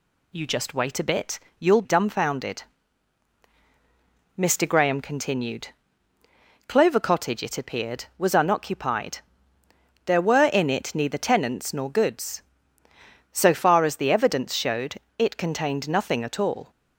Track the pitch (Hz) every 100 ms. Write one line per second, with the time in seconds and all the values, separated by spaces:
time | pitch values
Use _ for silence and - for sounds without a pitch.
0 | _ _ _ 170 156 127 - 135 127 -
1 | 160 165 - - _ _ 170 220 190 170
2 | 208 - 156 139 101 - - _ _ _
3 | _ _ _ _ _ _ _ _ _ _
4 | _ _ _ - 180 - 156 160 143 135
5 | - 143 - 131 117 113 - _ _ _
6 | _ _ _ _ _ _ - 254 339 262
7 | - 170 - 117 104 - - 127 113 123
8 | - - 185 175 156 202 - 190 135 113
9 | - - _ _ _ _ _ _ _ _
10 | - 175 185 254 294 202 156 131 - 156
11 | 143 143 - 247 120 123 - 151 135 175
12 | 190 113 - - _ _ _ _ _ _
13 | - _ _ - 180 156 185 170 156 -
14 | 135 202 247 135 123 - 131 117 135 -
15 | _ - 226 - 170 156 151 139 143 175
16 | - 131 117 - 196 110 - _ _